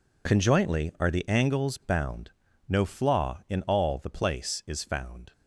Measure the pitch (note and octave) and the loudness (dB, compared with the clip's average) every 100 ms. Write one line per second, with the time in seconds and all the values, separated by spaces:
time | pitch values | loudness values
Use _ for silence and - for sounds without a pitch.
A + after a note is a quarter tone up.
0 | _ _ - G#2+ F#2+ C#3 G#2 D#2+ D#2+ - | _ _ 2 4 6 4 4 0 -2 0
1 | F2 F2 - A2 C3+ C3+ C3+ C3 - F2 | 0 0 0 2 2 0 -2 -6 -2 0
2 | C2+ A#1 A#1+ _ _ _ - F#2+ G2 - | 0 -6 -14 _ _ _ 0 2 2 0
3 | C3+ A#2+ C2+ C2 - F#2 - G2+ E2 C2+ | 0 2 0 -6 -4 -4 0 2 2 -2
4 | E2 - G#2 C2+ - - - D2+ - C#2+ | -8 -4 -2 -2 -6 -8 -8 -10 -6 -8
5 | B1+ A#1+ B1+ _ | -8 -16 -20 _